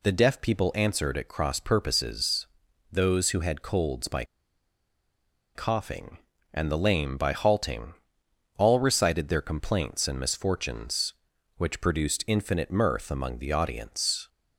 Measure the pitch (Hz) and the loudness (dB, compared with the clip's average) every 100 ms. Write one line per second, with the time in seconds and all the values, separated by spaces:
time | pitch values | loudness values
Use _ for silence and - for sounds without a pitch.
0 | 104 92 120 - - 104 92 107 107 - | 2 6 4 4 -2 2 2 2 0 0
1 | 71 65 - - 73 - - 110 - 69 | -2 -2 -6 -2 -2 -2 0 0 2 0
2 | 58 55 - - - _ _ _ _ 92 | 0 -4 -2 -2 -6 _ _ _ _ 0
3 | 92 92 90 92 82 76 - 98 78 64 | 2 2 2 0 -2 -4 -2 0 0 -4
4 | - 69 60 _ _ _ _ _ _ _ | -6 -6 -8 _ _ _ _ _ _ _
5 | _ _ _ _ _ - - 110 - - | _ _ _ _ _ -6 -2 -2 -2 -10
6 | - - _ _ _ - 78 78 104 90 | -10 -18 _ _ _ -4 0 2 2 2
7 | 71 67 71 73 107 104 - 57 58 - | 0 0 -2 2 2 2 -2 -6 -10 -18
8 | _ _ _ _ _ - 104 123 135 - | _ _ _ _ _ 2 4 6 4 4
9 | 87 82 73 80 - 78 - 104 73 - | 2 2 0 0 0 -6 0 -2 0 -4
10 | - 65 65 - 95 90 - 57 53 - | -4 -2 -4 -2 -2 -2 -4 -8 -6 -4
11 | - _ _ _ _ - 85 - 87 78 | -4 _ _ _ _ -4 -4 0 0 2
12 | 73 - - 104 - 85 - 98 107 57 | 0 -2 0 0 0 -2 0 2 2 0
13 | - 69 64 60 69 76 80 57 55 - | -4 -4 -4 -4 -2 0 -2 -4 -10 -4
14 | - - - _ _ | -2 -4 -8 _ _